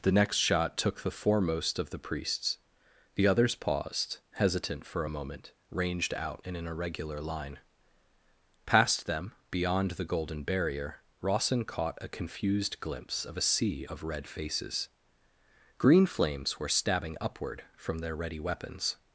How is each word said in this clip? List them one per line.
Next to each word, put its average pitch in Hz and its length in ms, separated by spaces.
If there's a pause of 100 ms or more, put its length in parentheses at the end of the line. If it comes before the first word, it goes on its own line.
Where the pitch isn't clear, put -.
The 98 80
next 101 260
shot 82 400
took - 260
the 92 80
foremost 87 640
of 85 140
the 82 80
priests. - 580 (580)
The 95 120
others 117 280
paused, - 640 (140)
hesitant 87 540
for 85 200
a 76 60
moment, 71 420 (180)
ranged 90 440
out 80 300
in 90 120
an 85 120
irregular 80 520
line. 73 400 (1040)
Past - 420
them, 85 260 (160)
beyond 90 420
the 87 140
golden 80 380
barrier, 76 540 (240)
Rawson 110 440
caught - 340
a - 100
confused 98 680
glimpse - 460
of 78 120
a - 60
sea 90 440
of - 160
red 78 240
faces. - 640 (880)
Green 175 280
flames 71 540
were 73 100
stabbing 82 520
upward - 420 (140)
from 82 220
their 80 160
ready 80 240
weapons. - 580 (180)